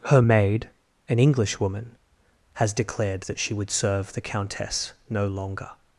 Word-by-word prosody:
Her 140 -3 +8
maid, 110 -2 +4 0.4
an 120 - +2
Englishwoman, 115 -4 +2 0.6
has 110 -3 +1
declared 95 -3 -2
that - - -8
she 115 - -1
would 105 -1 -5
serve 100 -1 0
the - - -6
Countess 100 -1 -4
no 100 -2 -1
longer. 95 0 -7
105 Hz, 140 wpm, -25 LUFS, 100-115 Hz, 0.6 s, Her